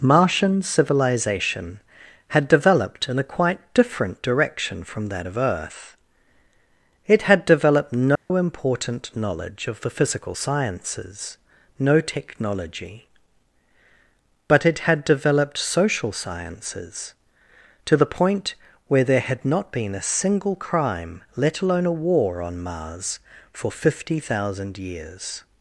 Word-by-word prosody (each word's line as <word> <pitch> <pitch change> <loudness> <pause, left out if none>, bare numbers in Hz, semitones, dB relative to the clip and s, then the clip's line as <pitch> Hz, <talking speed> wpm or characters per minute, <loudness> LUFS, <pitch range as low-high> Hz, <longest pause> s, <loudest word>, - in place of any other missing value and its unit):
Martian 185 +7 +5
civilization 115 - +1 0.5
had 150 -2 +3
developed 160 +2 +4
in 130 +1 -2
a 140 - -3
quite 175 +1 +1 0.2
different 245 0 +2
direction 125 -2 0
from 105 -1 -8
that 90 -2 -7
of 90 +5 -10
Earth. 120 -12 -4 1.1
It 215 +1 +5
had 195 -3 +6
developed 150 -3 +5
no 140 +9 +1
important 130 -8 -3
knowledge 105 -4 -6
of - - -7
the - - -4
physical - - -2
sciences, 135 -9 -5 0.4
no 145 +4 +4
technology. 100 - -8 1.4
But 150 +2 +6
it 165 -1 +3
had 165 -4 +2
developed 145 -1 +2
social 175 - +1
sciences 85 -2 -9 0.7
to 155 - +6
the 150 - +3
point 195 +2 0 0.3
where 135 -2 +4
there 130 -1 +4
had 130 +1 -4
not 150 - -1
been 105 -5 -4
a 95 - -8
single 195 0 0
crime, 90 - -3
let 155 +5 0
alone 180 -1 +1
a 170 - +1
war, 155 - 0
on 85 0 -8
Mars 85 +1 -7 0.3
for - - -6
fifty 160 0 -1
thousand 100 -6 -5
years. 90 -5 -10
140 Hz, 120 wpm, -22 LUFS, 100-165 Hz, 1.4 s, had